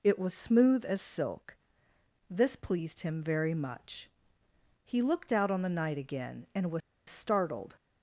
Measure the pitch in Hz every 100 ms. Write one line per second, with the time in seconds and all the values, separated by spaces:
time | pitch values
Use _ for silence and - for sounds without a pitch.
0 | 202 196 185 - - 233 254 262 - 190
1 | - - 127 - - - _ _ _ _
2 | _ _ _ 185 269 - - 180 160 -
3 | 170 160 156 156 160 165 135 120 - -
4 | - _ _ _ _ _ _ _ _ 240
5 | 254 349 - 220 202 190 185 170 160 143
6 | 139 135 123 123 - 196 180 160 _ _
7 | - - - 202 170 117 95 - _ _